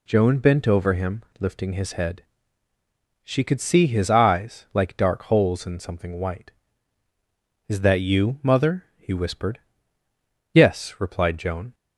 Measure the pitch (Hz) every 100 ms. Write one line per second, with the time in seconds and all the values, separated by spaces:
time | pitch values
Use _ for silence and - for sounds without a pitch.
0 | _ 110 113 135 139 143 120 101 95 92
1 | 92 107 _ _ 95 - 95 95 95 -
2 | 85 82 _ _ _ _ _ _ _ _
3 | _ _ - - 131 135 - 175 165 113
4 | 95 113 113 87 110 - _ 101 92 -
5 | 98 - - 110 95 87 - 87 - 87
6 | 87 87 92 90 - _ _ _ _ _
7 | _ _ _ _ _ _ - 101 98 95
8 | 92 98 104 135 131 131 156 185 _ _
9 | - 90 87 - 95 127 _ _ _ _
10 | _ _ _ _ _ 160 139 - - -
11 | 92 - 87 82 87 82 120 _ _